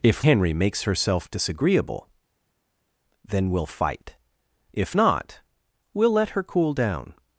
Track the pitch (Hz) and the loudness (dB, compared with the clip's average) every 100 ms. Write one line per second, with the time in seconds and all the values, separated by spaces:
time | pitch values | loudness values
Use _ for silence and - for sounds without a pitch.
0 | 117 - 151 120 90 80 98 - - 95 | 4 4 4 4 2 2 0 0 -4 -2
1 | - 90 - 98 - 80 165 180 - 53 | 0 -2 -4 -8 -6 -2 2 2 0 -10
2 | - _ _ _ _ _ _ _ _ _ | -12 _ _ _ _ _ _ _ _ _
3 | _ _ - 101 95 90 78 - 78 64 | _ _ -4 -2 0 -2 -4 -4 -4 -4
4 | - - _ _ _ _ _ - 92 185 | -16 -20 _ _ _ _ _ -6 -2 2
5 | 220 85 - - _ _ _ _ _ 202 | 2 0 -6 -20 _ _ _ _ _ 0
6 | 233 214 214 202 185 180 156 139 113 80 | 2 2 0 -4 -2 0 0 0 -2 -4
7 | - - _ | -8 -20 _